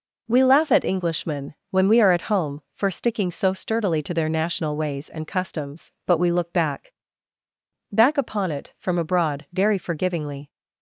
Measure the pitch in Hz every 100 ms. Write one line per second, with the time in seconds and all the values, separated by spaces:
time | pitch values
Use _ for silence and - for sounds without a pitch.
0 | _ _ - 240 262 269 320 208 - 190
1 | 170 160 170 143 139 - _ 185 190 233
2 | 202 175 - 208 151 143 _ _ 196 -
3 | 240 - 180 - 185 190 - 220 208 156
4 | 147 165 156 156 165 - 156 151 156 139
5 | - 160 156 185 180 - 143 143 - _
6 | - 170 175 170 170 185 156 139 - _
7 | _ _ _ _ _ _ _ _ _ 202
8 | 254 302 247 214 185 143 - _ - 175
9 | 160 180 165 147 - 175 202 202 - 160
10 | 180 175 147 143 143 _ _ _